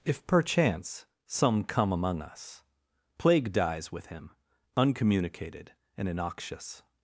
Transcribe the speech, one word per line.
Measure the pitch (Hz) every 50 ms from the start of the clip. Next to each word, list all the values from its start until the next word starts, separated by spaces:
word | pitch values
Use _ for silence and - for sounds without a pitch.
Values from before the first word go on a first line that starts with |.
| _
If | 165 139 - _
perchance | - 190 175 160 - - 175 160 120 85 82 - - - - - _ _ _ _
some | _ - - 151 127 110 107 98
come | - - - 107 98
among | 90 85 90 92 90 80
us, | 76 73 - - - - - - _ _ _ _ _ _ _ _ _ _ _
plague | - - 165 175 160 123 110
dies | 90 104 90 82 82 80 80 -
with | - 78 -
him, | - 85 80 - - _ _ _ _ _ _ _ _ _
uncommunicated | 123 131 139 127 - 120 107 101 95 87 85 - - 92 82 - - - - - _ _ _ _
and | - 104
innoxious. | 92 85 87 85 85 - - - - - - - - - - _ _ _ _